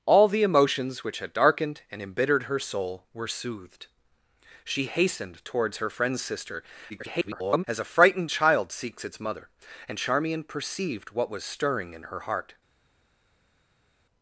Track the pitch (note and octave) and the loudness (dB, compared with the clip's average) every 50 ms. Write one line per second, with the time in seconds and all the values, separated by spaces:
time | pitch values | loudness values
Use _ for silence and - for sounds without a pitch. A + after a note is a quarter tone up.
0 | _ - D#3 G3 G#3+ G3+ F#3+ A3 G#3+ G3 E3 C#3+ C#3+ C#3 - - B2+ C3 C3 - | _ 8 8 8 8 8 6 2 2 6 8 6 6 6 4 -2 -4 -4 -6 -6
1 | - A2+ - - G2+ F2 _ A2 B2+ D3 D3+ - D#3+ D3+ D3+ - - _ - G2+ | -8 -8 -6 -6 -10 -4 _ 6 6 6 6 4 -4 -4 -4 -10 -16 _ -12 -10
2 | G2+ G2 F#2+ A2+ B2+ C#3 D3 C3 A#2 - C#3 C3+ - - - G2+ F#2+ F2+ F#2 F#2 | -10 -6 0 0 2 4 4 2 2 -2 -4 -4 -4 -4 -4 -2 -2 -2 -6 -8
3 | _ _ _ A2+ A2+ A2 - - - B2 A2+ G2+ F2+ F2 - _ - _ _ _ | _ _ _ -8 -6 -6 -6 -6 -6 -8 -8 -8 -12 -18 -20 _ -20 _ _ _
4 | _ _ _ _ _ _ _ _ _ - - - _ - - C#3 C3+ B2 - E3 | _ _ _ _ _ _ _ _ _ -20 -20 -20 _ -6 -4 -4 -4 -2 0 2
5 | F3+ F#3 - - G#2 F#2 E2+ - _ - - B2 A2+ G#2+ G2+ - A2 G#2+ - - | 2 2 0 -4 -10 -10 -12 -16 _ -4 -2 0 0 0 -2 -4 -6 -6 -2 -2
6 | A#2+ B2+ C3 A#2+ - - A2 F#2+ - - - D#2+ - - - - - - A2 - | -2 0 0 -4 -4 -6 -8 -8 -8 -10 -12 -12 -12 -14 -20 -20 -16 -16 -14 -14
7 | - - - E3+ - G2+ - - F#3+ G2 - E3+ F#3 - A2+ G2+ G#2+ - - - | -12 -6 -4 -4 -4 -4 -6 -6 0 0 0 0 0 -2 -4 -4 -4 -2 6 8
8 | E3+ G3 F#3+ F#3+ E3+ D3+ - - D#3 D#3 D#3 B2 G2 - - - - A#2+ - - | 8 8 6 2 -4 -4 -2 4 4 4 4 4 2 -2 -8 -8 -8 -10 -10 -8
9 | - G2+ - - A2 G#2+ G2+ E2+ - _ _ _ - - - - - - A2 G2+ | -10 -10 -10 -6 -6 -6 -6 -6 -10 _ _ _ -20 -20 -20 -18 -12 -10 -8 -6
10 | - - B2+ C#3+ D#3 D#3+ D#3+ D#3+ D#3 - - D3 - - - - F#3+ F3 B2 G2 | -2 0 0 0 0 -2 -4 -6 -8 -8 -10 -8 -8 -8 -6 -4 -4 -4 -4 -6
11 | - - G#2 A#2 B2 - G#2+ F#2+ - - - - D3 C#3+ C3+ A2 F2+ E2+ E2+ D#2+ | -10 -6 -2 -2 -2 -2 -4 -10 -8 -10 -6 -2 -2 0 0 -2 -4 -8 -12 -14
12 | E2 - F#2+ F2 - - G#2+ F#2 - - - _ _ _ _ _ _ _ _ _ | -14 -12 -12 -10 -6 -4 -4 -4 -6 -10 -20 _ _ _ _ _ _ _ _ _
13 | _ _ _ _ _ _ _ _ _ _ _ _ _ _ _ _ _ _ _ _ | _ _ _ _ _ _ _ _ _ _ _ _ _ _ _ _ _ _ _ _
14 | _ _ _ _ | _ _ _ _